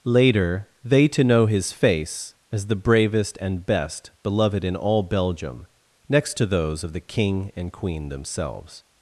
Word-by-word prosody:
Later 110 -7 +4 0.2
they 135 +4 +6
to 145 -1 +3
know 120 -3 +6
his 105 -4 0
face 75 -1 0 0.2
as 100 -2 -4
the 110 - 0
bravest 110 0 +2
and 95 -2 -5
best - - -3
beloved 100 -2 0
in 90 0 -2
all 105 +2 +1
Belgium 90 - -4 0.4
next 145 +1 +2
to 120 - +2
those 80 -5 -2
of 85 - -8
the - - -7
King 100 -2 -2
and 90 +1 -8
Queen 85 -6 -6
themselves. 70 -1 -8
100 Hz, 160 wpm, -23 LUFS, 90-110 Hz, 0.4 s, they